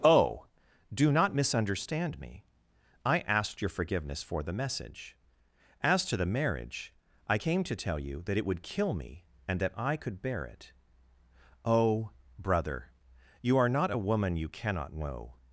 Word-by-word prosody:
"Oh! - - +7 0.5
do 150 +1 +5
not 165 +4 +5
misunderstand 140 - +1
me; - - -15 0.6
I - - +5
asked 105 0 +1
your 100 - 0
forgiveness 85 -5 -3
for 75 - -4
the 85 - -5
message; 130 +5 -5 0.6
as 185 +1 +5
to - - 0
the 90 - +1
marriage, 95 - -2 0.3
I 105 - +4
came 165 - +1
to 120 - -3
tell 90 -5 -3
you 70 +2 -7
that 100 +2 -1
it 110 - +1
would 90 -3 -2
kill 200 - -1
me 75 +9 -9 0.2
and 95 -1 -1
that 95 -1 0
I 135 +7 0
could 115 -10 -8
bear 130 +1 -3
it. - - -18 0.9
Oh! 115 -1 +4 0.3
brother, 80 -10 -1 0.5
you 125 +2 +4
are 125 -1 +6
not 145 +9 +2
a - - 0
woman 100 -5 +1
you 80 -1 -4
cannot - - -4
know." 70 -6 -8
105 Hz, 160 wpm, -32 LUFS, 85-130 Hz, 0.9 s, Oh